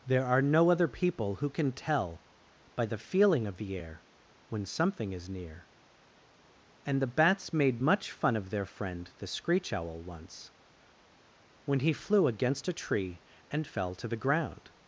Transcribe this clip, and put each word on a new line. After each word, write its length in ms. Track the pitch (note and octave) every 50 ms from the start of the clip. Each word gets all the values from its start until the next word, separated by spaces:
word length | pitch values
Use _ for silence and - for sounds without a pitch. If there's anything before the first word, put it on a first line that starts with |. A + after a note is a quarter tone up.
| _
There 200 | B2+ C3 C3 C3
are 160 | B2 B2+ C3
no 300 | C3+ C#3+ D3+ D#3+ E3+ F3
other 160 | F3 E3 F3
people 480 | C#3+ - - F3+ F3+ - - A2 G2+ G2
who 140 | - D3 C#3+
can 240 | - - D3+ C3+ B2+
tell 500 | - - - D3+ B2+ G2 E2+ E2+ - - - _ _ _ _ _ _ _ - _
by 120 | - A#2
the 100 | G#2+ A2+
feeling 480 | G2+ - - - F#3 G3+ G3+ E3+ B2+ A2
of 120 | G#2 F#2
the 200 | - A2 F#2+ G2
air 300 | F2+ E2+ D#2+ D#2+ - - _ _ _ _ _ _ _ _
when 180 | _ A2+ G#2+ G2+
something 460 | - - - E3 G3 G3 - A2+ G2
is 160 | F#2+ F2+ F2
near, 400 | F#2 F#2+ F#2 F2+ E2 D#2 D#2+ - _ _ _ _ _ _ _ _ _ _ _ _ _ _ _ _ _ _ _ _ _ _ _ _
and 160 | D3 C3+ C#3
the 120 | C3+ B2 B2+
Bats 380 | - D#3 F3 G3 G3 - -
made 320 | - D#3 C#3+ C3+ A#2+ A#2
much 300 | B2+ D3 F#3+ G3+ - -
fun 240 | - - - C#3 A#2
of 160 | A2 F#2+ F#2
their 140 | G#2 G#2 G2
friend, 440 | - - - G#2 F#2 F2+ F2 F2 - -
the 100 | - G2+
Screech 460 | - - - - - E3+ F#3+ - - -
Owl, 300 | F#2 E2+ E2+ D#2+ E2 E2
once, 480 | F2+ E2+ E2 D#2+ - - - - - _ _ _ _ _ _ - _ _ _ _ _ _ _ _ _ _ _ _ _ _ _ -
when 140 | - C#3 C3
he 140 | B2 E3 D3
flew 340 | - - - G#3 G#3 F3
against 420 | C3 A2+ G2+ B2+ B2 C#3+ - - -
a 40 | -
tree 500 | - - - B2+ G#2 F#2+ F#2 F2 E2+ _ _ - - - _
and 180 | - D3+ D#3
fell 280 | - - G#2+ F#2 F2+ F#2
to 120 | - -
the 100 | A2 A#2
ground. 540 | A2 A#2 C3+ D3 E3 D3+ F#2 D2+ - _ - - _ _